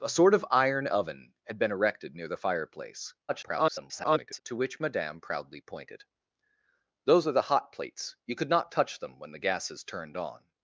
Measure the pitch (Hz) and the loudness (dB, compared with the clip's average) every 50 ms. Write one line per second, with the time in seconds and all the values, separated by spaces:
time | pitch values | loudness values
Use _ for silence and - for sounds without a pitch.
0 | - - - 170 170 196 202 190 - - 123 127 131 135 135 139 139 - 90 104 | -6 -2 4 6 6 6 6 4 2 2 2 4 4 2 0 -2 -2 0 0 0
1 | 95 78 71 67 62 60 _ _ _ - 110 104 117 107 104 92 104 104 - - | -2 -2 -10 -14 -18 _ _ _ _ -14 -4 -2 -2 -2 0 0 0 0 0 -4
2 | - 69 71 85 82 78 85 - - 95 90 82 76 _ _ 78 62 53 - - | -16 -16 -12 -12 -10 -10 -10 -6 -4 -4 -2 -2 -4 _ _ -14 -14 -14 -14 -16
3 | - - - _ _ - 139 - - - 165 - 208 - - - 139 139 - - | -16 -16 -18 _ _ -8 -8 -8 -6 -8 -2 0 0 0 -2 -4 -14 -14 -16 -8
4 | - - - - 123 - - - _ - 120 113 127 127 - - 156 151 - 98 | -2 -2 -2 -2 -2 -8 -18 -18 _ -10 -6 -6 -6 -6 -6 -8 -8 -4 -4 -4
5 | 80 76 78 82 - - 82 76 71 69 73 73 _ - - 78 69 - - - | -6 -6 -10 -14 -10 -8 -8 -8 -8 _ -18 -20 _ -14 -14 -14 -14 -16 -20 -20
6 | - _ _ _ _ _ _ _ _ _ _ _ _ _ _ _ _ _ _ _ | -20 _ _ _ _ _ _ _ _ _ _ _ _ _ _ _ _ _ _ _
7 | _ 127 160 180 156 156 127 127 - - 147 - - - - - 71 62 _ - | _ 6 6 6 8 8 8 8 8 6 2 2 2 -2 -10 -10 -10 -10 _ -12
8 | - - - _ _ - 120 - 156 139 165 135 - - - 160 139 - - - | -14 -14 -14 _ _ -8 -4 -4 0 2 2 2 2 0 0 0 0 0 -2 -12
9 | - 69 65 69 73 78 73 76 85 95 92 87 - - 78 - - - - 92 | -12 -12 -12 -16 -16 -16 -12 -4 -2 -2 -2 -2 -4 -8 -12 -12 -14 -12 -12 -10
10 | 80 76 73 90 87 73 60 60 _ _ _ _ | -12 -8 -8 -6 -6 -6 -10 -14 _ _ _ _